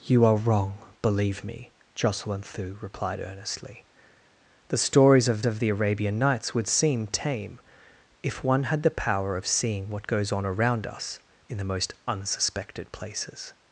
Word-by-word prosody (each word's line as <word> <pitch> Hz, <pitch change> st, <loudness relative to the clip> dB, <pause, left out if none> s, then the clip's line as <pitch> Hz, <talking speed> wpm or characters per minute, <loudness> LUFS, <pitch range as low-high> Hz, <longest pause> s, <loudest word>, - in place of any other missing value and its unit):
"You 120 Hz, -2 st, +6 dB
are 110 Hz, -1 st, +7 dB
wrong, 105 Hz, -2 st, +1 dB, 0.2 s
believe 100 Hz, -3 st, 0 dB
me," 115 Hz, +3 st, -12 dB, 0.2 s
Jocelyn 100 Hz, -2 st, -2 dB
Thew 100 Hz, -1 st, -9 dB
replied 95 Hz, -2 st, -6 dB
earnestly. 95 Hz, +1 st, -8 dB, 0.8 s
"The -, -, 0 dB
stories 135 Hz, -3 st, +7 dB
of 110 Hz, -3 st, 0 dB
of 110 Hz, -3 st, 0 dB
the 115 Hz, -, +2 dB
Arabian 105 Hz, 0 st, 0 dB
Nights 130 Hz, -2 st, +1 dB
would 115 Hz, -4 st, 0 dB
seem 130 Hz, -3 st, +3 dB
tame, 105 Hz, 0 st, -4 dB, 0.6 s
if -, -, -4 dB
one 130 Hz, +1 st, +3 dB
had 155 Hz, +1 st, -1 dB
the 160 Hz, -, +5 dB
power 95 Hz, -7 st, -1 dB
of 95 Hz, -, -6 dB
seeing 105 Hz, -4 st, +1 dB
what 105 Hz, 0 st, -8 dB
goes 105 Hz, -2 st, 0 dB
on 100 Hz, -1 st, -1 dB
around 110 Hz, +3 st, 0 dB
us -, -, -8 dB, 0.3 s
in -, -, -8 dB
the 100 Hz, -, -5 dB
most 95 Hz, -1 st, -2 dB
unsuspected 100 Hz, -3 st, -2 dB
places. -, -, -8 dB
105 Hz, 160 wpm, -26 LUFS, 100-120 Hz, 0.8 s, are